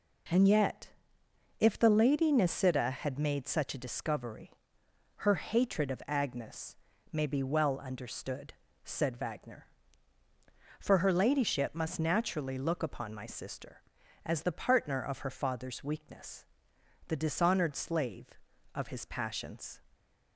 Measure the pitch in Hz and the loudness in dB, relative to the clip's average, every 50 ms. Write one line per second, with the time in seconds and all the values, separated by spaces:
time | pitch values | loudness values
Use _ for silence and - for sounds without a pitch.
0 | _ _ _ _ _ - 170 185 196 196 208 214 208 - - - - - - _ | _ _ _ _ _ 2 4 6 8 8 8 6 4 2 0 -6 -18 -20 -20 _
1 | _ _ _ _ _ _ _ _ _ _ _ _ - 220 - - - 226 208 214 | _ _ _ _ _ _ _ _ _ _ _ _ 4 4 4 6 4 6 6 8
2 | 226 262 294 - 330 311 294 247 185 175 - - - 185 147 143 120 127 135 - | 6 6 6 4 4 4 6 6 4 4 2 2 2 4 4 4 0 0 -2 -2
3 | - 151 131 143 151 151 143 143 - - - 165 139 - - 127 - 127 - - | -4 -4 -2 0 0 2 0 0 -2 -2 -2 -2 -2 -2 -6 -8 -8 -8 -8 -6
4 | - - 151 139 123 117 110 - - - - _ _ _ _ _ _ _ _ _ | -2 -2 -2 -2 -4 -8 -10 -10 -14 -18 -20 _ _ _ _ _ _ _ _ _
5 | _ _ _ - - 208 196 - - - - 233 254 240 - - 147 131 131 - | _ _ _ 0 2 2 2 2 0 0 2 2 2 2 0 -2 0 -2 -2 -6
6 | - - 143 143 143 135 113 120 117 120 - - - - - - _ _ _ _ | -4 -2 0 0 0 -2 -4 -8 -10 -10 -12 -14 -14 -16 -16 -20 _ _ _ _
7 | _ - - 156 151 139 139 135 135 131 143 156 156 143 135 127 - 131 131 - | _ -6 -2 -2 0 0 0 -2 0 0 2 2 2 2 0 -2 -4 -8 -8 -8
8 | 127 117 - - - 135 127 143 139 - - _ _ _ _ _ _ - - - | -8 -10 -10 -8 -6 -6 -6 -6 -8 -16 -20 _ _ _ _ _ _ -12 -2 0
9 | 156 135 120 120 131 117 107 98 - 113 107 - - _ _ _ _ _ _ _ | 0 0 0 -4 -6 -6 -6 -10 -14 -16 -16 -16 -18 _ _ _ _ _ _ _
10 | _ _ _ _ _ _ _ _ _ - _ _ - - - - - - 196 175 | _ _ _ _ _ _ _ _ _ -20 _ _ -20 -20 -20 -10 2 2 2 4
11 | 175 196 175 180 196 247 285 285 226 - - - - - - 165 160 156 - - | 4 2 2 4 2 2 2 2 0 0 0 -2 -2 -2 -2 -4 -4 -4 -2 -2
12 | 156 156 175 214 233 - - 156 135 135 135 131 135 160 175 - - 143 - - | 0 2 2 0 0 -2 -4 -4 -4 -4 -4 -2 -2 -2 0 -2 -2 -4 -4 -6
13 | 120 104 107 107 104 - - - 95 101 - - - - - - _ _ _ _ | -8 -8 -8 -10 -12 -12 -10 -10 -10 -10 -10 -12 -14 -18 -18 -20 _ _ _ _
14 | _ _ - _ - - 165 151 - 180 160 - - - 262 240 - - 139 131 | _ _ -20 _ -4 -4 -4 -2 -2 -4 -4 -2 2 2 2 2 4 0 -2 -2
15 | 120 131 135 - - 135 - - 147 131 127 120 131 131 - - - 143 156 151 | -2 -4 -6 -4 -6 -8 -4 -2 -2 -2 -2 -4 -6 -10 -10 -8 -4 -4 -4 -4
16 | _ - - - - - - - - _ _ _ _ _ _ _ _ _ _ _ | _ -18 -18 -16 -16 -16 -16 -18 -20 _ _ _ _ _ _ _ _ _ _ _
17 | - - 165 131 156 156 - - 170 175 190 190 175 156 - - - - 170 165 | -6 -6 -4 -2 -2 -2 0 2 2 4 4 4 2 0 -2 -6 -6 -2 0 0
18 | 139 120 95 90 - - - - - _ _ _ _ - - 147 135 - 131 120 | 0 -2 -4 -10 -14 -16 -20 -20 -20 _ _ _ _ -12 -8 -8 -6 -6 -6 -8
19 | - _ - - 117 110 - - - 73 104 117 - - - - _ _ _ _ | -8 _ -6 -6 -6 -4 -6 -8 -8 -8 -10 -12 -14 -16 -16 -18 _ _ _ _
20 | _ _ _ _ _ _ _ | _ _ _ _ _ _ _